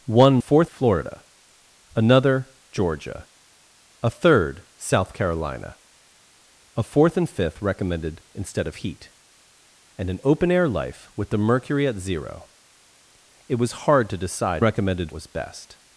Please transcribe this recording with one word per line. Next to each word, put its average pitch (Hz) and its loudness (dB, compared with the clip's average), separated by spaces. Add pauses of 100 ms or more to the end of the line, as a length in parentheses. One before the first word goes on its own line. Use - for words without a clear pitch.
One 127 6
fourth 151 2
Florida, - -2 (680)
another 131 2 (220)
Georgia, 80 -4 (760)
a 117 0
third 95 2 (120)
South - -2
Carolina; 76 -4 (1000)
a 113 -2
fourth 156 2
and 170 -2
fifth - -4
recommended 87 -4 (100)
instead 95 -8
of 78 -10
heat, - -12 (880)
and 92 -4
an 92 -6
open 160 2
air 180 2
life 71 -6
with 104 -6
the 110 -2
mercury 127 0
at 120 -2
zero. 80 -8 (1000)
It 135 -2
was 117 -2
hard 135 4
to 95 -6
decide 90 -2
recommended 92 0
was 76 -14
best. - -12 (200)